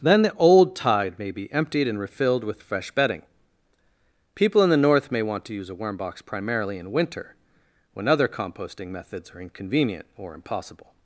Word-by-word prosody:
Then 200 Hz, +9 st, +6 dB
the 215 Hz, -, +2 dB
"old" 185 Hz, +2 st, +7 dB
tide 95 Hz, -3 st, 0 dB
may 100 Hz, -2 st, -7 dB
be 100 Hz, +1 st, -11 dB
emptied 150 Hz, -2 st, 0 dB
and 110 Hz, -3 st, -4 dB
refilled 125 Hz, +4 st, -1 dB
with 105 Hz, 0 st, -8 dB
fresh -, -, -6 dB
bedding. -, -, +1 dB, 1.1 s
People 205 Hz, 0 st, +4 dB
in 185 Hz, -, +4 dB
the 160 Hz, -, +5 dB
North 145 Hz, -1 st, +4 dB
may 115 Hz, -3 st, -1 dB
want 105 Hz, -2 st, -5 dB
to 110 Hz, -, -11 dB
use 95 Hz, -2 st, -9 dB
a 95 Hz, -, -11 dB
worm 105 Hz, 0 st, -7 dB
box 95 Hz, -1 st, -9 dB
primarily 105 Hz, -1 st, -5 dB
in 90 Hz, +1 st, -13 dB
winter 165 Hz, +2 st, -3 dB, 0.6 s
when -, -, -8 dB
other -, -, +4 dB
composting 95 Hz, -, -10 dB
methods 90 Hz, -1 st, -12 dB
are 90 Hz, -, -17 dB
inconvenient 95 Hz, -, -3 dB
or -, -, -13 dB
impossible. -, -, -11 dB
110 Hz, 185 wpm, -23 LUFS, 100-150 Hz, 1.1 s, old